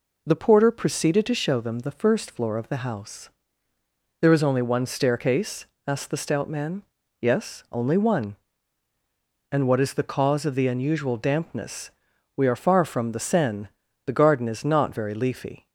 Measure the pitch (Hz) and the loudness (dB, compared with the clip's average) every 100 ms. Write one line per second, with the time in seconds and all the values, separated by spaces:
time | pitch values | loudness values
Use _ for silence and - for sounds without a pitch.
0 | _ _ - 156 - 208 226 226 156 - | _ _ -2 0 6 8 6 2 -2 0
1 | 160 185 214 247 - 127 113 117 131 - | 2 2 2 -2 0 -2 -2 -6 -6 0
2 | 214 220 - - 113 107 110 135 127 104 | 2 2 -2 -6 -4 -4 -4 -6 -6 -8
3 | 107 - - _ _ _ _ _ _ _ | -10 -18 -20 _ _ _ _ _ _ _
4 | _ _ 165 160 147 131 120 120 127 - | _ _ 4 4 4 0 0 -2 -2 0
5 | 131 120 135 135 214 - - _ - 139 | 0 2 0 0 -2 -12 -18 _ -6 -6
6 | - 147 - 143 - 151 151 190 _ _ | -6 -8 -4 -4 -2 -6 -6 -8 _ _
7 | _ _ 117 151 - - _ 120 123 180 | _ _ 0 0 -2 -18 _ -4 0 2
8 | 226 185 104 101 _ _ _ _ _ _ | 2 0 -4 -10 _ _ _ _ _ _
9 | _ _ _ _ _ 139 127 127 135 - | _ _ _ _ _ -2 2 2 2 -2
10 | - - 139 147 151 131 131 123 135 156 | -4 0 0 0 -2 -2 -2 0 -2 -2
11 | 139 120 139 147 165 110 - - - _ | -2 -2 0 -2 -4 -8 -10 -12 -16 _
12 | _ _ _ - 135 120 - 185 160 127 | _ _ _ 0 0 2 2 4 2 -2
13 | 117 110 - 180 135 104 104 _ _ _ | -4 -6 0 0 2 -2 -10 _ _ _
14 | - 120 151 143 117 110 143 151 123 - | -6 2 4 4 -2 -4 0 0 0 -4
15 | 104 107 131 120 - - _ | -6 -2 -2 -4 -12 -14 _